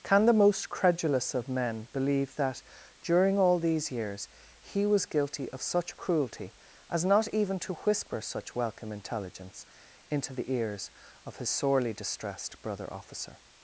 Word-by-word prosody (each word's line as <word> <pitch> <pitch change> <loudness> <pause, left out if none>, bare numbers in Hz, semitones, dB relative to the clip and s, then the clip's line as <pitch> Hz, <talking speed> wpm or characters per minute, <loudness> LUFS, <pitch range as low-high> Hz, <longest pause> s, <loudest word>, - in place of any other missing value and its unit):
Can 200 +2 +6
the 235 - +8
most 205 -2 +5
credulous 160 -8 +2
of 125 -1 -2
men 120 -4 -2
believe 140 0 0
that, 135 -4 -1 0.4
during 190 +3 +4
all 180 -2 +5
these 160 -3 0
years, 105 -5 -4 0.3
he 200 0 -1
was 205 -2 +4
guilty 145 -2 -1
of 130 - -10
such 175 0 -1
cruelty 150 - -2 0.4
as 170 +1 0
not 205 +3 +5
even 200 -3 +1
to 185 - -4
whisper 210 - -1
such - - -6
welcome 115 -2 -3
intelligence 100 -3 -8 0.4
into 140 -3 -2
the 130 0 -5
ears 110 -7 -2 0.3
of - - -11
his - - -2
sorely 135 -5 +2
distressed - - -6
brother - - -7
officer? - - -9
140 Hz, 155 wpm, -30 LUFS, 120-185 Hz, 0.4 s, the